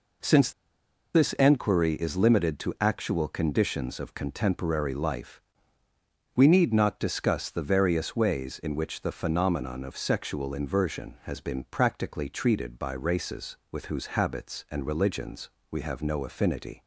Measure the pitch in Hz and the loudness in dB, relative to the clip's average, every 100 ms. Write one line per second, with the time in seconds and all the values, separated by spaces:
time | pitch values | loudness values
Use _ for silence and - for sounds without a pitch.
0 | _ _ - 143 - - _ _ _ _ | _ _ 4 4 4 -2 _ _ _ _
1 | _ 165 147 - 135 143 - 90 82 78 | _ 2 2 4 4 6 4 2 2 0
2 | 80 82 110 110 82 73 98 - 107 - | -2 2 4 6 2 -2 -6 0 0 0
3 | - 87 78 - 80 71 104 - 64 - | -4 -2 -2 0 0 2 0 -2 -6 -6
4 | 69 - 71 - 104 90 85 78 73 67 | -10 -6 -8 -2 -2 0 -2 -2 -2 -2
5 | 78 64 - - _ _ _ _ _ _ | -4 -4 -10 -20 _ _ _ _ _ _
6 | _ _ _ - 139 185 151 107 104 - | _ _ _ 6 8 8 6 4 2 0
7 | 95 - - 80 - - 76 98 95 82 | -4 -2 -2 -2 -4 -6 2 4 4 2
8 | - 117 110 71 65 - 78 73 80 - | -2 0 0 0 -6 -6 -4 -2 -4 -4
9 | 85 - 85 82 92 80 64 64 65 - | -6 -4 -2 2 2 0 -4 -8 -10 -8
10 | - 110 - 71 69 69 71 98 90 - | -2 -2 -2 -6 -4 -4 -2 0 0 -4
11 | 57 - - 71 - 65 - - 120 - | -12 -12 -10 -8 -6 -6 -6 0 0 0
12 | 92 - 71 - 123 110 60 60 67 65 | -8 -4 -6 -2 0 0 -2 -8 -6 -4
13 | 76 90 - 57 - - _ 73 - 71 | -2 -2 -2 -10 -12 -16 _ -10 -4 -6
14 | - - 90 64 - - - 73 67 76 | -4 -2 -2 -4 -10 -16 -8 -6 -2 0
15 | 101 - 57 - - _ _ 78 73 67 | 0 -2 -8 -12 -16 _ _ -6 -6 -4
16 | 76 76 65 - 98 76 58 53 | -2 -2 -6 -2 -2 0 -8 -14